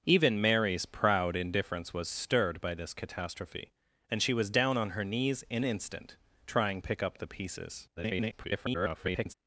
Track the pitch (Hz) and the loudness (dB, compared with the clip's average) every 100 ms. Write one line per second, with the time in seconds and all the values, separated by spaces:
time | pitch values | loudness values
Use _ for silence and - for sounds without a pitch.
0 | - 175 147 107 110 113 107 90 - - | 6 6 6 6 4 4 4 0 -4 2
1 | 107 98 90 87 90 98 - 87 82 87 | 4 4 2 0 0 -2 -2 -6 -6 -6
2 | 85 - - 127 95 80 90 85 85 - | -6 -8 0 2 2 -2 -6 -4 -8 -8
3 | - - 90 - 92 - - _ _ _ | -8 -6 -6 -6 -8 -10 -12 _ _ _
4 | _ 113 - 117 101 117 131 123 107 95 | _ -2 0 2 2 4 4 2 0 -2
5 | 98 113 135 131 - 117 131 104 - - | -2 0 0 -2 -4 -2 -2 -2 -6 -10
6 | - - _ _ - 120 104 95 - 110 | -12 -20 _ _ 0 2 2 -2 -4 -2
7 | 95 - - - 95 - 82 - - - | -2 -4 -12 -8 -8 -8 -10 -12 -14 -8
8 | 87 92 110 - 107 101 117 123 90 80 | -4 -2 -2 -4 -4 -2 -2 -2 -2 -2
9 | - 90 110 - | -2 -2 -4 -6